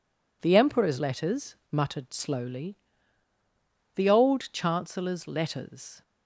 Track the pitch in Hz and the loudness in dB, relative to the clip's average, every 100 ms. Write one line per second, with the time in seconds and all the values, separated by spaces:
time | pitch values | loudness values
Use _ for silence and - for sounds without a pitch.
0 | _ _ _ _ 165 190 285 - 185 131 | _ _ _ _ 4 6 6 2 0 0
1 | 143 123 160 269 - - _ 151 143 - | -4 -4 -4 -4 -8 -20 _ 0 0 -2
2 | 123 - - 135 123 127 175 208 _ _ | -10 -10 -6 -6 -6 -8 -10 -14 _ _
3 | _ _ _ _ _ _ _ _ _ - | _ _ _ _ _ _ _ _ _ 0
4 | 190 214 262 269 - - 175 170 175 - | 4 6 6 4 -2 -4 0 0 -4 -6
5 | 185 175 - 147 160 135 - 123 - - | -4 -6 -6 -4 -2 -4 -10 -14 -18 -20
6 | _ _ | _ _